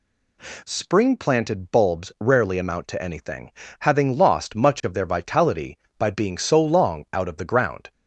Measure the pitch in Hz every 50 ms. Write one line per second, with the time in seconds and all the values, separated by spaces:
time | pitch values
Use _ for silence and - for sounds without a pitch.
0 | _ _ _ _ _ _ _ _ - - - - - - - - - _ 170 190
1 | 240 269 262 - - 151 131 120 110 - 110 95 92 - - 120 104 92 85 82
2 | 82 - - _ 107 117 135 127 110 95 92 90 90 90 85 87 - - - -
3 | 90 90 82 76 _ - 73 65 60 - _ - - - - _ - 156 143 143
4 | 139 135 123 139 190 147 87 76 - - - 104 127 143 135 - - 104 90 101
5 | 95 85 90 85 85 - - 147 170 147 98 80 71 65 - _ _ _ _ _
6 | 110 107 98 - 107 95 90 - - - 156 160 160 151 156 180 160 101 82 76
7 | 71 _ - 95 92 87 80 76 92 82 113 123 117 80 58 - _ - _ _
8 | _